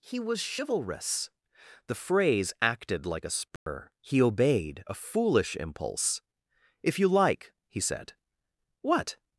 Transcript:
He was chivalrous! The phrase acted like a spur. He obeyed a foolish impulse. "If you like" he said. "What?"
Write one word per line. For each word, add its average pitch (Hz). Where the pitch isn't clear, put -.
He -
was 226
chivalrous! 202
The 117
phrase 151
acted 107
like 82
a 78
spur. -
He 131
obeyed 107
a 98
foolish 202
impulse. -
"If -
you 196
like" 185
he 101
said. -
"What?" 294